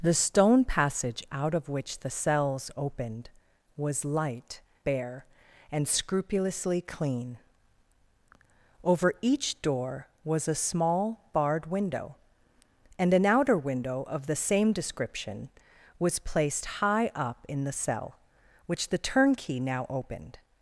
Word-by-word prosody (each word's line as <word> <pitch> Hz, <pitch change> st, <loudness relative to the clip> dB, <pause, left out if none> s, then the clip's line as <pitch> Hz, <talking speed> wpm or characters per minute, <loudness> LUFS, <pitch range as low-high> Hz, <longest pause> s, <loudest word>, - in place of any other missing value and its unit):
The 170 Hz, 0 st, +5 dB
stone 215 Hz, -, +7 dB
passage 135 Hz, -, 0 dB
out 150 Hz, +4 st, -2 dB
of 160 Hz, -4 st, -1 dB
which 140 Hz, -1 st, -5 dB
the 135 Hz, -, -6 dB
cells 140 Hz, -1 st, 0 dB
opened 125 Hz, -4 st, -7 dB, 0.5 s
was 145 Hz, -1 st, -1 dB
light, 145 Hz, -4 st, -4 dB, 0.2 s
bare, 130 Hz, -2 st, -3 dB, 0.5 s
and 150 Hz, -1 st, -1 dB
scrupulously 190 Hz, -1 st, 0 dB
clean. 125 Hz, -8 st, -5 dB, 1.5 s
Over 180 Hz, +1 st, +4 dB
each 275 Hz, +5 st, +1 dB
door 130 Hz, -4 st, -3 dB, 0.2 s
was 160 Hz, -1 st, -1 dB
a 160 Hz, -, +1 dB
small 185 Hz, +8 st, 0 dB
barred 155 Hz, +1 st, +1 dB
window, 195 Hz, 0 st, -3 dB, 0.8 s
and 180 Hz, 0 st, +3 dB
an 185 Hz, +2 st, +6 dB
outer 250 Hz, +2 st, +6 dB
window 130 Hz, -3 st, -3 dB
of 155 Hz, -3 st, -6 dB
the 155 Hz, -2 st, -1 dB
same 210 Hz, +5 st, +4 dB
description 175 Hz, -7 st, -5 dB, 0.5 s
was 175 Hz, 0 st, +2 dB
placed 150 Hz, -3 st, -1 dB
high 210 Hz, +3 st, +1 dB
up 120 Hz, 0 st, -5 dB
in 140 Hz, -1 st, -3 dB
the 140 Hz, -, -4 dB
cell, -, -, -3 dB, 0.5 s
which 175 Hz, -, -1 dB
the 185 Hz, -, 0 dB
turnkey 265 Hz, -, +3 dB
now 130 Hz, -1 st, -2 dB
opened. 130 Hz, -2 st, -8 dB
155 Hz, 125 wpm, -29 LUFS, 135-185 Hz, 1.5 s, stone